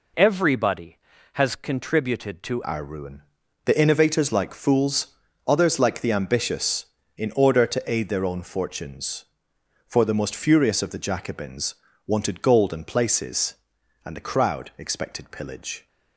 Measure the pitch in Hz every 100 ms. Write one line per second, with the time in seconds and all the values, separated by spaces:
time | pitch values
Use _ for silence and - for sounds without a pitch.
0 | _ - 202 190 180 127 107 90 85 _
1 | _ _ _ - 135 - - 131 - 160
2 | 127 113 104 85 - 120 - 78 71 76
3 | 69 71 _ _ _ _ - 151 151 156
4 | 156 160 139 104 90 - - 135 139 135
5 | - _ _ _ - 147 170 - 120 -
6 | 120 104 95 120 - 78 - - - _
7 | _ - 107 139 135 127 117 - - 113
8 | 98 98 95 90 87 98 87 - 76 67
9 | - - _ _ _ _ _ _ _ 120
10 | 107 107 104 - 156 156 127 101 92 90
11 | - 90 - 80 73 67 - - _ _
12 | - 107 104 90 131 117 98 82 76 123
13 | 120 - 64 62 - - _ _ _ _
14 | - 76 - 131 113 71 65 - - -
15 | - - 71 - 67 65 - - _ _
16 | _